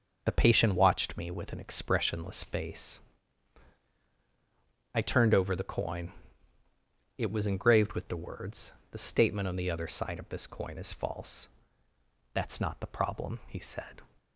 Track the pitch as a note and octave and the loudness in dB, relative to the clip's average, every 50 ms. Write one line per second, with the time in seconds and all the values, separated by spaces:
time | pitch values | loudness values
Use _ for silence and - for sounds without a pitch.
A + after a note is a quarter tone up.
0 | _ _ _ _ _ - - - - A#2+ A2+ - - G#2+ F#2+ F2+ F#2+ F#2 F2+ - | _ _ _ _ _ 0 2 6 6 6 6 6 4 2 4 4 4 4 4 2
1 | - - - - E2 F2 F2 F2+ F2 - - F#2 F#2 - - - - - F#2 F#2 | -2 -4 -4 -6 -6 -6 -6 -8 -6 -6 -8 -8 -2 0 0 0 2 2 2 2
2 | - - - E2+ E2 F2+ - - - - - E2 E2 E2 - - - - - - | 2 0 -2 -4 -4 0 0 0 0 0 -4 -4 -4 -4 -4 -2 -2 -2 -2 -4
3 | - _ _ _ _ _ _ _ _ _ _ - - - _ _ _ _ _ _ | -10 _ _ _ _ _ _ _ _ _ _ -20 -20 -20 _ _ _ _ _ _
4 | _ _ _ _ _ _ _ _ _ _ _ _ _ _ _ _ _ _ - A#2+ | _ _ _ _ _ _ _ _ _ _ _ _ _ _ _ _ _ _ -4 -2
5 | A2 - - C3 A#2 A2 G#2 G2 F#2 G2 F#2 F2 F#2+ - - - F#2+ F2 F2+ E2+ | -2 2 4 4 6 6 6 4 4 2 -2 -4 -4 -4 -4 -4 -4 -4 -4 -6
6 | E2+ E2 - - - - _ _ _ _ _ _ _ _ _ _ _ _ _ _ | -8 -8 -12 -16 -20 -20 _ _ _ _ _ _ _ _ _ _ _ _ _ _
7 | _ _ _ - A#2+ G2+ G#2+ G#2+ G2+ G2+ G2 F#2+ - A#2+ A#2 A2 G#2+ - - - | _ _ _ -4 -4 -2 0 0 0 0 -2 2 6 6 6 6 6 2 -2 -8
8 | - - F2+ E2 F2 E2+ - - - - - - - - - - _ _ - A2 | -6 -4 -6 -6 -6 -10 -10 -8 -10 -4 -4 -4 -4 -4 -8 -16 _ _ 0 2
9 | - - - - A#2+ F2 E2+ G#2 G2 F#2+ F#2 F2+ F2+ F2+ E2+ E2+ E2 D#2+ - - | 2 2 6 4 4 4 2 -2 -2 -2 -2 -2 -2 -2 -2 -2 -2 -2 -2 -2
10 | - - F2 F2 F2 - F2+ F2 - - - - D#2+ D#2 D#2 F2+ F#2 - - - | -2 -4 -6 -10 -8 -8 -4 -4 -4 -4 -4 -8 -8 -8 -8 -4 -4 -4 -2 -2
11 | - - - - - - - - - - _ _ _ _ _ _ _ _ _ _ | -4 -6 -6 -4 -2 0 0 0 -2 -8 _ _ _ _ _ _ _ _ _ _
12 | _ _ _ _ _ _ _ G2 - - - - G2 E2 E2+ - - - - - | _ _ _ _ _ _ _ -6 0 0 0 0 0 -4 -4 -8 -10 -12 -4 -4
13 | F#2+ F#2 G#2 - F2 E2+ A#2 A#2 - - - F2+ - - - - - - - - | -4 -4 -2 -6 -6 -6 -8 -10 -10 -10 -6 -2 -2 -2 -2 -4 -6 -12 -18 -20
14 | - _ _ _ _ _ _ | -20 _ _ _ _ _ _